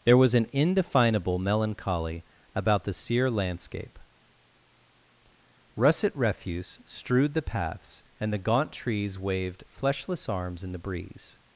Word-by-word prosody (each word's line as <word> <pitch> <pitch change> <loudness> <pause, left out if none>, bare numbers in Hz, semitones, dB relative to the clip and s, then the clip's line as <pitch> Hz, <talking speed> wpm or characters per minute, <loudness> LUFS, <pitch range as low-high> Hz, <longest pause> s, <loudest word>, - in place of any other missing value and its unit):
There 120 +1 +9
was 130 -1 +7
an 115 -2 +4
indefinable 135 - +3
melancholy 95 -5 -1 0.3
about 105 -4 +2
the 100 - -2
sere 120 +7 +2
landscape. 95 -7 -4 1.8
Russet 155 - +4
refuse 95 -8 -2
strewed 140 +4 +1
the 160 - +1
paths - - -5 0.2
and 105 0 -2
the 105 - -1
gaunt 115 +10 +2
trees 100 -5 -3
waved 95 -1 -3
fleshless 140 +6 -2
arms 90 -3 -4
in 95 - -7
the 90 - -7
breeze. 90 -1 -7
105 Hz, 125 wpm, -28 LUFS, 95-130 Hz, 1.8 s, There